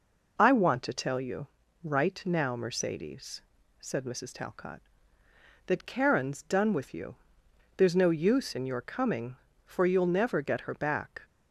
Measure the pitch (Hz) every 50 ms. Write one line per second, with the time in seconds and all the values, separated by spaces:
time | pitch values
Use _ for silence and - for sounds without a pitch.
0 | _ _ _ _ _ _ _ - 202 247 277 233 185 160 127 123 - - 127 -
1 | - 135 131 127 135 123 95 80 143 _ _ _ _ _ _ _ 170 156 147 135
2 | 147 190 190 - - 185 175 165 143 127 123 120 113 117 - - - 113 107 -
3 | 78 76 67 - - - - - _ _ _ _ _ _ _ _ - - - 147
4 | 127 127 120 - - - - - 117 117 - - - - - - _ _ _ _
5 | _ _ _ _ _ _ _ _ - - - _ _ - 185 175 - - - 240
6 | 269 285 262 151 127 135 139 - - _ - 190 208 220 202 143 - - - 82
7 | 92 - 123 _ _ _ _ _ _ _ _ _ _ _ _ - 190 180 165 185
8 | 185 175 165 147 160 196 247 269 - - - 127 131 131 127 123 - - - -
9 | 262 233 160 117 117 123 123 _ _ _ _ _ _ _ - - 185 180 185 185
10 | 180 180 175 190 220 254 - 156 139 - 120 - - - 127 - 147 151 147 107
11 | - - _ - - _ _ _ _ _